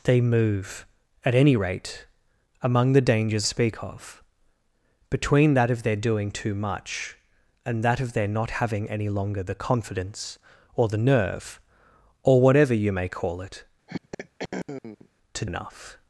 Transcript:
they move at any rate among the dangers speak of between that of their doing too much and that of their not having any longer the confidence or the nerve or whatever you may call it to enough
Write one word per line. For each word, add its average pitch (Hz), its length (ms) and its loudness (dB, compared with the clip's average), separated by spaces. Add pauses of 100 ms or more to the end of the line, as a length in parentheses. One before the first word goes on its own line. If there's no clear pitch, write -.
they 123 180 4
move 110 640 0 (380)
at 120 120 0
any 139 200 6
rate 95 520 -4 (560)
among 123 320 2
the 139 80 8
dangers 110 440 0
speak - 400 -2
of - 400 -16 (880)
between 147 440 4
that 120 160 4
of 117 120 -2
their 107 140 0
doing 104 340 0
too 104 240 -4
much - 640 -6 (480)
and 117 200 -2
that 120 160 2
of 123 120 -6
their 107 140 0
not 110 240 -2
having 110 380 -4
any 104 200 -4
longer 101 340 -4
the 95 120 -8
confidence 98 840 -6 (360)
or 117 140 2
the 104 80 -2
nerve 104 640 0 (640)
or 131 180 6
whatever 131 340 6
you 104 180 0
may 92 160 -2
call 90 320 -6
it - 240 -16 (1700)
to - 100 -6
enough - 540 -10 (100)